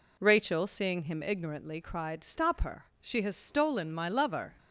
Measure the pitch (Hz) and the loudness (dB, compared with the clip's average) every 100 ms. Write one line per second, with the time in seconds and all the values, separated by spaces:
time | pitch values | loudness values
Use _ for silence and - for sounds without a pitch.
0 | _ _ 202 214 - 165 196 - 196 180 | _ _ 6 6 4 0 0 0 0 -2
1 | 151 160 151 202 165 151 156 156 - 175 | -2 -4 -2 -4 -4 -6 -8 -10 -6 -6
2 | 160 165 - - 330 339 147 - - _ | -6 -6 -8 0 0 2 -2 -4 -16 _
3 | - 240 202 185 - 294 311 247 160 160 | -4 -2 0 -2 0 2 2 0 -4 -4
4 | 170 233 285 151 98 - _ | -2 0 0 -2 -6 -14 _